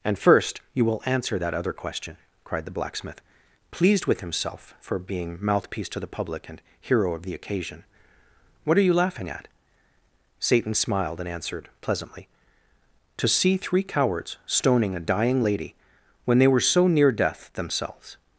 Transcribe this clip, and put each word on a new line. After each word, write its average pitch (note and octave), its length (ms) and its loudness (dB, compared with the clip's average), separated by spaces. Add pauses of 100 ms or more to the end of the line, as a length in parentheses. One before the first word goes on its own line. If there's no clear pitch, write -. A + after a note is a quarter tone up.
"And G#2 140 0
first - 440 4 (120)
you B2 120 2
will A2 200 -2
answer B2+ 320 -2
that E2+ 160 -2
other F2+ 200 -4
question," - 440 -10 (260)
cried D#2+ 220 -4
the F2+ 80 -10
blacksmith, E2 480 -8 (480)
pleased F#3+ 380 2
with A#2 140 0
himself - 580 -8
for - 180 -6
being F2+ 420 -6
mouthpiece G#2 500 -2
to - 100 -8
the F#2 80 -8
public E2+ 420 -8
and D#2+ 100 -14 (200)
hero G#2 340 2
of E2 100 -6
the F2+ 120 -6
occasion. F2 500 -6 (800)
"What E3 140 2
are G3 100 4
you F3 80 4
laughing F3 340 -2
at?" - 180 -10 (920)
Satan A#2 340 0
smiled F2+ 460 -2
and F2 100 -6
answered, E2+ 400 -10 (120)
pleasantly: E2+ 460 -6 (920)
"To - 100 0
see F#3+ 300 2
three F#3 260 0
cowards A2+ 640 -2
stoning A#2 480 2
a F2 40 -4
dying G#2+ 440 2
lady G#2 340 0 (480)
when A#2+ 140 4
they C3 100 8
were C3 140 4
so F3+ 260 4
near D3 240 6
death G2+ 420 -2
themselves." - 640 -8 (220)